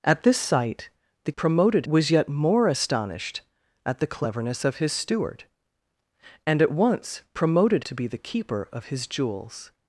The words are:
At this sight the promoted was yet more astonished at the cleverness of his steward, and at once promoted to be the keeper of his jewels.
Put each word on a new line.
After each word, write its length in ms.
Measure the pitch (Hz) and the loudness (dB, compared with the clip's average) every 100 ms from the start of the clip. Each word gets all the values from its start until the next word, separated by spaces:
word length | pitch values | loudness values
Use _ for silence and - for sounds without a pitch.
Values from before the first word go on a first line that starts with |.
At 200 | - 160 | 2 4
this 140 | 240 254 | 4 4
sight 520 | - 139 120 - - _ _ _ | 2 0 0 -6 -14 _ _ _
the 60 | - - | -8 -2
promoted 520 | 160 165 202 208 | 2 4 4 2
was 280 | 143 156 151 | 2 2 4
yet 180 | 160 - | 2 2
more 380 | 147 156 226 220 | 0 2 4 2
astonished 720 | 135 - 123 104 82 - - _ _ _ _ | 0 -2 -2 -4 -8 -10 -12 _ _ _ _
at 140 | - 131 | -6 -4
the 100 | 151 | -4
cleverness 560 | - 117 110 117 123 | -4 -4 -4 -4 -2
of 120 | 143 - | -4 -2
his 180 | 156 | -4
steward, 520 | - - 220 - - - _ _ _ _ _ _ _ - - - | -4 -2 -2 -2 -8 -20 _ _ _ _ _ _ _ -20 -8 -2
and 160 | 156 | 2
at 100 | 151 | 2
once 520 | 151 240 - - - _ | 4 2 2 -4 -14 _
promoted 520 | - 165 165 214 180 | -2 2 4 4 2
to 140 | - | -2
be 120 | 123 120 | -6 -6
the 180 | 117 | -6
keeper 440 | - 233 - 104 95 | -6 -6 -4 -6 -6
of 140 | 120 - | -10 -8
his 220 | 135 - | -8 -6
jewels. 640 | - 127 98 110 - - _ | -4 -4 -4 -10 -16 -20 _